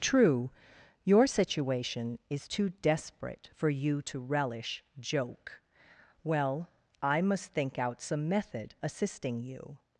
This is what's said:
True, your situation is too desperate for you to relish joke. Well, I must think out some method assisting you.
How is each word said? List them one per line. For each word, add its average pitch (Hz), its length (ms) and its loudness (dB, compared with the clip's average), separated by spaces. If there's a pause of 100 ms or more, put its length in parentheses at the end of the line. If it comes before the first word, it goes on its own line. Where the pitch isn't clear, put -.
True, 143 480 4 (560)
your 208 220 8
situation 127 920 0 (120)
is 143 180 -4
too 202 240 -2 (120)
desperate - 680 -2
for - 180 0
you 143 320 0
to - 180 -8
relish 127 640 -4 (160)
joke. 120 600 -6 (640)
Well, 151 460 0 (320)
I 143 200 2
must 196 320 0
think 135 240 -2
out 123 240 -4
some 151 260 -2
method 175 540 -4
assisting 139 580 -4
you. 131 380 -12 (220)